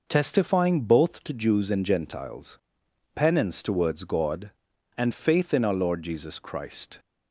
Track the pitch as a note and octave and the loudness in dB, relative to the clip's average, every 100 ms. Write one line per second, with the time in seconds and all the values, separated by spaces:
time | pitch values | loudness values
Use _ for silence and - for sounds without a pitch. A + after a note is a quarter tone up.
0 | _ D3+ C#3+ - F3+ F#3 F3+ E3+ G#2+ A#2+ | _ 2 4 0 2 2 2 0 6 6
1 | E3+ - - B2+ A2 G#2 G2 G2 F#2+ F#2 | 6 -2 -12 -2 2 2 2 -2 0 0
2 | D#2 - C2+ A#1 - - _ _ _ _ | -2 -8 -10 -12 -16 -18 _ _ _ _
3 | _ - D#3 E3+ G2+ - - F#2 E2+ D#2+ | _ 0 2 2 0 -2 -2 0 0 -2
4 | E2 E2+ D2+ E2 G2+ _ _ _ _ - | -4 -2 -2 -4 -10 _ _ _ _ -4
5 | A#2+ - - E3+ F3 C3+ A2 F#2+ F2+ F2 | -2 0 0 0 0 0 0 0 0 -2
6 | E2 D#2+ D#2 - - D2+ C#2+ - - - | -4 -8 -6 -10 -8 -10 -8 -10 -10 -12
7 | _ _ _ | _ _ _